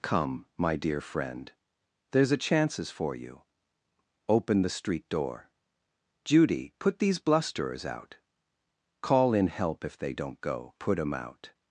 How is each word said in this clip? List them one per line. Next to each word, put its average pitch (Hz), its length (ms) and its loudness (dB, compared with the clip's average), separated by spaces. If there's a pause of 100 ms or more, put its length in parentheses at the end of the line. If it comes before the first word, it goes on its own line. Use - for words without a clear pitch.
Come, 69 440 -2 (120)
my 82 180 2
dear 73 260 -2
friend, 65 500 -8 (600)
there's 135 200 4
a 143 60 4
chances 151 540 0
for 73 240 -4
you. 62 280 -14 (840)
Open 107 340 4
the 92 80 2
street - 400 -6
door, 65 400 -4 (760)
Judy; 104 560 4
put 196 200 0
these - 200 0
blusterers 76 640 -2
out! 58 300 -10 (840)
Call 131 320 4
in 98 140 6
help 85 380 -2
if 76 120 -10
they 69 160 -6
don't 69 280 -8
go. 62 380 -6
Put 98 200 0
'em 73 140 -2
out!" 62 380 -10 (180)